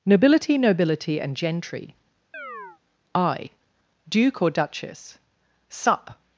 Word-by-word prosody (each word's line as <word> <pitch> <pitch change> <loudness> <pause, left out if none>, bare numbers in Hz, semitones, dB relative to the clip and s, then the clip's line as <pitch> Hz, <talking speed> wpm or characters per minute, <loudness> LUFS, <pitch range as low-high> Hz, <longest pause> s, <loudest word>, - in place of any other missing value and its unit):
Nobility 280 +9 +5
nobility 170 - +1
and 135 -2 -7
Gentry. 170 +3 -6 1.2
i. - - -1 0.6
Duke 235 +1 +1
or 170 - +3
Duchess. 155 -2 -6 0.5
Sup. - - -2
175 Hz, 85 wpm, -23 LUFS, 160-245 Hz, 1.2 s, Nobility